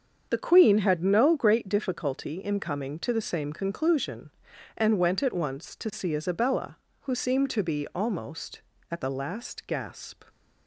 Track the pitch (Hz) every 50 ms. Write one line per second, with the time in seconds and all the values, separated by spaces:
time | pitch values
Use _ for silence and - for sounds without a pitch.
0 | _ _ _ _ _ _ - 214 - - 339 370 349 226 202 214 180 202 185 160
1 | 170 196 196 208 247 320 339 277 - 208 214 233 - 185 202 208 - - 170 -
2 | - 143 131 - - 143 156 185 - 196 208 196 - 180 147 143 139 135 147 165
3 | - - 233 226 214 - - 160 147 147 151 - 196 196 196 - 302 330 339 277
4 | - - 117 113 135 147 _ _ _ _ - - - - _ - 220 220 220 180
5 | 180 175 185 180 277 247 - 175 165 135 135 143 - - - _ - 220 - -
6 | - 175 151 151 - 185 170 - 233 269 247 151 - - 156 _ _ _ _ _
7 | _ - 254 - - 254 254 269 277 262 - 226 175 165 151 147 147 - - 170
8 | 202 240 208 135 110 117 160 - - - - - _ _ _ _ _ _ 175 -
9 | - 135 135 131 135 151 185 233 - - - - _ - 160 135 117 95 - -
10 | - - - _ - _ _ _ _ _ _ _ _